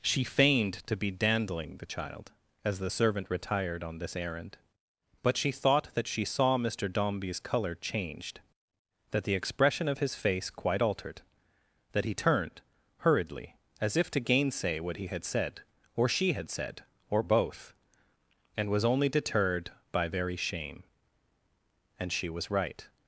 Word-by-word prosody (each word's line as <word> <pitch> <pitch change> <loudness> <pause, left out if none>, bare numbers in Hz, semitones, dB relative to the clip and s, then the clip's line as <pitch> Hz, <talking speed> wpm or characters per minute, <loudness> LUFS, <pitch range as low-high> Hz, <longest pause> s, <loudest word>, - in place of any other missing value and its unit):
She 135 - +3
feigned 130 -7 +5
to 110 - 0
be 100 0 -2
dandling 95 -5 +1
the - - -12
child - - -8 0.3
as 100 -3 0
the 95 -1 -3
servant 105 -2 +1
retired 90 -2 -2
on 80 -1 -8
this 85 +1 -6
errand, 85 -1 -6 0.7
but 125 - +3
she 145 - +2
thought 135 +2 +3
that 115 -1 0
she 110 - -1
saw 130 +4 +3
Mister 115 -4 -2
Dombey's 95 -2 -2
colour 105 -8 -1
changed; 85 -3 -5 0.7
that - - 0
the 100 - +2
expression 140 - +2
of 140 0 -1
his 140 -4 0
face 95 -1 0
quite - - -1
altered; - - -1 0.7
that - - +1
he - - -2
turned, - - +2 0.4
hurriedly, - - +1 0.2
as 105 +4 0
if 175 -1 +3
to 145 - +1
gainsay 125 - +2
what 85 +1 -4
he 95 - -6
had - - -6
said, - - -2 0.3
or 120 +1 +5
she 185 +8 +3
had 80 - -4
said, - - -6 0.3
or - - +3
both, - - +1 0.8
and 105 -1 -1
was 105 +2 +2
only 135 +4 +4
deterred 95 - +1 0.2
by 85 -1 +1
very 90 +1 -2
shame. 80 -6 -4 1.1
And 90 -1 -4
she 90 - 0
was 85 0 -5
right. 100 -5 -2
100 Hz, 160 wpm, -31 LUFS, 90-125 Hz, 1.1 s, feigned